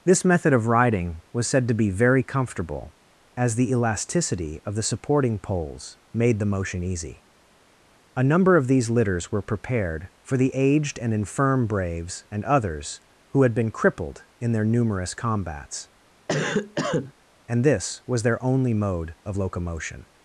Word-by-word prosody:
This 185 Hz, +1 st, +5 dB
method 175 Hz, -3 st, +5 dB
of 125 Hz, -5 st, +4 dB
riding 110 Hz, -9 st, +2 dB
was 120 Hz, -2 st, -1 dB
said 130 Hz, -2 st, +2 dB
to 125 Hz, -, +2 dB
be 110 Hz, -2 st, +2 dB
very 125 Hz, +7 st, +4 dB
comfortable 95 Hz, -, -5 dB, 0.4 s
as 125 Hz, -1 st, +1 dB
the 125 Hz, +3 st, +1 dB
elasticity 115 Hz, -, -1 dB
of 105 Hz, -, -6 dB
the 110 Hz, -, -2 dB
supporting 120 Hz, +1 st, +1 dB
poles 85 Hz, -10 st, -7 dB
made 115 Hz, -1 st, +2 dB
the 105 Hz, -, -1 dB
motion 95 Hz, -2 st, -3 dB
easy. 90 Hz, -3 st, -7 dB, 0.9 s
A 130 Hz, -, +1 dB
number 175 Hz, +6 st, +6 dB
of 140 Hz, -6 st, +2 dB
these 130 Hz, -3 st, +3 dB
litters 100 Hz, -7 st, 0 dB
were 105 Hz, -2 st, -2 dB
prepared 95 Hz, -6 st, -4 dB
for 135 Hz, -, -2 dB
the 130 Hz, 0 st, +3 dB
aged 140 Hz, +2 st, +2 dB
and 115 Hz, -1 st, -2 dB
infirm 130 Hz, +4 st, +1 dB
braves 90 Hz, -4 st, -5 dB
and 105 Hz, 0 st, -5 dB
others 80 Hz, -, 0 dB, 0.3 s
who 135 Hz, -, +4 dB
had 125 Hz, -3 st, +4 dB
been 115 Hz, -1 st, 0 dB
crippled -, -, -1 dB, 0.2 s
in 120 Hz, -1 st, -1 dB
their 105 Hz, -1 st, +1 dB
numerous 110 Hz, -5 st, 0 dB
combats, 95 Hz, -, -5 dB, 1.6 s
and 120 Hz, 0 st, 0 dB
this 150 Hz, -1 st, +1 dB
was 125 Hz, -3 st, -2 dB
their 120 Hz, -1 st, +1 dB
only 130 Hz, -2 st, +2 dB
mode 90 Hz, -6 st, -3 dB
of 100 Hz, -1 st, -6 dB
locomotion. 85 Hz, -4 st, -6 dB
115 Hz, 155 wpm, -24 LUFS, 95-130 Hz, 1.6 s, number